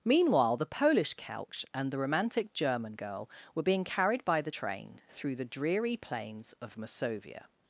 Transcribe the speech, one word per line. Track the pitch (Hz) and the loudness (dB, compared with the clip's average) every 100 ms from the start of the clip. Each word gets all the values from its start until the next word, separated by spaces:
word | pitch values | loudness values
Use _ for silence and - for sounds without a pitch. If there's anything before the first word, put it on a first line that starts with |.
Meanwhile, | 220 311 339 160 117 120 | 6 6 8 6 6 4
the | |
Polish | 156 - 294 269 147 | 0 2 4 4 2
Couch | - - 107 98 - - | -4 -10 -10 -8 -8 -6
and | 131 135 | -4 -2
the | 135 | 0
romantic | 135 156 226 240 220 | 0 0 0 -2 -2
German | - 143 123 110 | -2 0 0 -4
girl | 107 104 98 110 - - | -8 -8 -6 -10 -14 -8
were | - | -2
being | 160 190 | 2 2
carried | 180 - 190 254 | 0 0 2 2
by | - 160 | 0 0
the | 151 | 0
train | - 110 98 107 110 _ | -6 -6 -6 -10 -18 _
through | - 143 127 | -8 -6 -4
the | 123 | -6
dreary | 135 151 196 233 233 | -2 0 0 -2 -4
plains | - 120 107 110 113 - | -6 -6 -6 -8 -8 -8
of | 113 110 | -12 -8
Masovia. | 110 - 123 107 78 - - _ | -6 -2 -2 -4 -8 -16 -18 _